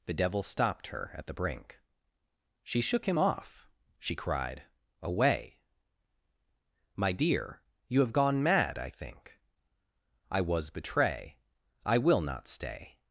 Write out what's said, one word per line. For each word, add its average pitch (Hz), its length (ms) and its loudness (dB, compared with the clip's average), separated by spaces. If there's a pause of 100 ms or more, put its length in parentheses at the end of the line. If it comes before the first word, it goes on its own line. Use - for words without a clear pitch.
The - 80 -4
devil 92 300 0
stopped - 440 -2
her - 280 -8
at - 120 -10
the - 60 -10
brink: 73 500 -6 (800)
She - 180 0
shook - 240 0
him 170 140 2
off; - 520 0 (300)
she - 160 -4
cried, 67 480 -4 (380)
'Away!' 90 600 0 (1300)
'My 98 180 0
dear, 98 500 0 (260)
you 131 120 4
have 117 120 2
gone 139 300 2
mad, 135 360 2
I 64 100 -6
think.' - 500 -14 (920)
'I 98 120 2
was 82 280 0
betray: 76 680 -2 (460)
I 117 140 4
will 131 220 6
not 67 260 -4
stay.' - 520 -8 (120)